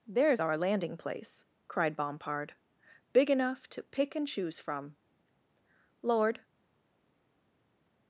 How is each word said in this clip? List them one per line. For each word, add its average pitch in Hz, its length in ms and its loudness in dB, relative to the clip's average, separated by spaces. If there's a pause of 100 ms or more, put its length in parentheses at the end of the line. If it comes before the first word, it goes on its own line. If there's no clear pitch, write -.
"There's 233 340 4
our 156 180 2
landing 170 400 0
place," - 480 -10 (220)
cried 156 300 0
Bompard, 147 580 -6 (580)
"big 269 160 6
enough 262 420 0
to - 120 -12
pick 277 320 -2
and 294 140 -4
choose 170 280 -4
from." 147 400 -8 (1040)
"Lord 233 360 2 (1700)